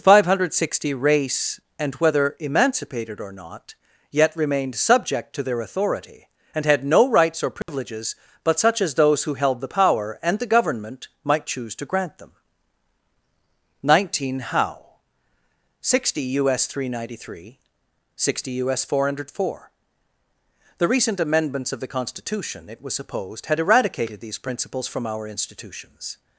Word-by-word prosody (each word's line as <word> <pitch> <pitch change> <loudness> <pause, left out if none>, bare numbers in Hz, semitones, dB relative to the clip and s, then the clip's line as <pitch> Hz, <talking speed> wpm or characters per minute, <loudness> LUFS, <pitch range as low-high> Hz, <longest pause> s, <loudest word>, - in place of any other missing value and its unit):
Five 200 +2 +9
hundred 185 -1 +2
sixty 150 -3 0
race, 140 0 +1 0.2
and, 150 -3 -3
whether 145 -2 +3
emancipated 140 - 0
or 100 - -9
not, 95 -4 -15 0.3
yet 155 +2 +3
remained 140 -4 -1
subject 235 - +2
to 140 - -3
their 125 -3 -2
authority, 195 - -4 0.3
and 155 -1 -2
had 150 -2 +4
no 155 - +6
rights 165 -8 +3
or - - 0
privileges 120 -8 -6 0.3
but 160 -1 +2
such 230 -1 +4
as 165 -9 0
those 150 -2 +4
who 150 - -3
held 135 -2 0
the 135 - -5
power 110 - +2
and 175 +6 0
the 245 - -3
government 130 - 0
might 145 +1 +1
choose 115 -5 -5
to 145 - -8
grant 190 -1 -3
them." - - -20 1.5
Nineteen 145 -4 +3
How. - - -2 1.0
Sixty 255 - +2
U 135 +1 0
S 130 -1 +3
three 140 -2 -5
hundred 125 -1 -4
ninety 115 0 -10
three, 110 +10 -14 0.6
sixty 130 - -1
U 130 +1 -2
S 130 - 0
four 140 -1 +1
hundred 140 0 -4
four. 190 +6 -5 1.1
The 170 - +3
recent 225 -6 +2
amendments 150 -5 0
of 135 - -9
the 130 - -5
Constitution, 130 - -6
it - - -14
was - - -3
supposed, 110 +3 -8
had 155 0 +1
eradicated 160 - +2
these 110 -2 -7
principles 130 0 -5
from 120 - -5
our 110 -1 -6
institutions. 105 - -8
140 Hz, 155 wpm, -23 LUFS, 125-165 Hz, 1.5 s, Five